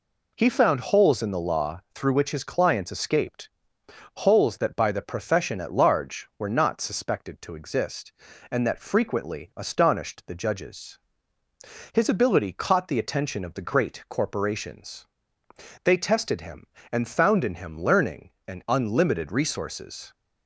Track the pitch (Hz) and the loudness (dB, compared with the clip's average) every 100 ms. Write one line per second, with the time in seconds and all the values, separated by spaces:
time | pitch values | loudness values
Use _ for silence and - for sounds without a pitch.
0 | _ _ _ - 240 - 208 135 - 202 | _ _ _ 0 2 6 4 4 4 6
1 | 185 120 107 92 87 80 76 90 _ - | 6 6 0 -2 0 0 0 -6 _ -2
2 | 135 131 143 143 - - 180 113 90 92 | 2 2 0 -4 -4 2 2 2 -2 -8
3 | - 151 101 - - _ _ _ - - | 0 0 0 -8 -20 _ _ _ -20 -20
4 | - - 190 214 135 - 110 - 110 98 | -20 0 4 6 4 0 -4 0 0 0
5 | - 113 - 170 - 101 78 101 156 87 | -6 -10 0 0 0 -6 -4 2 4 2
6 | 69 - - _ 101 123 139 - - 101 | -4 -12 -16 _ -4 0 0 -2 -10 -8
7 | - 107 - 78 - 80 78 131 90 - | -6 -6 -6 -14 -12 -12 -4 -4 -4 -8
8 | - _ - - - 123 117 - - 208 | -18 _ -20 -20 -6 -2 -2 -4 -2 0
9 | 240 117 76 78 76 - 98 - 170 104 | 0 -4 -4 -10 -10 -12 -8 2 2 2
10 | 76 - - 90 110 95 69 - - - | -4 -14 -14 -6 -4 -4 -8 -14 -18 -20
11 | _ _ _ _ _ _ - - - - | _ _ _ _ _ _ -20 -20 -2 0
12 | 233 190 247 180 101 - - 185 180 123 | 2 2 4 4 2 -6 2 2 2 -2
13 | - 143 147 101 87 - 87 139 107 - | 0 -2 -2 -4 -6 -8 0 0 0 -6
14 | - - 104 101 104 107 85 58 - - | -10 -4 -2 0 -2 -2 -8 -12 -16 -18
15 | _ _ _ _ _ - - - - 180 | _ _ _ _ _ -20 -20 -2 2 2
16 | - 220 - 104 87 69 - _ - 120 | 2 0 0 -4 -4 -14 -20 _ -4 -4
17 | 117 - 170 214 117 87 87 78 95 190 | 0 4 4 4 0 -4 -10 -4 2 4
18 | 117 71 - _ - 92 - 135 110 117 | 2 -4 -18 _ -12 -10 -2 0 0 2
19 | 175 87 78 107 156 - 78 - - - | 2 0 -2 -2 -2 -4 -8 -10 -14 -16
20 | - _ _ _ | -18 _ _ _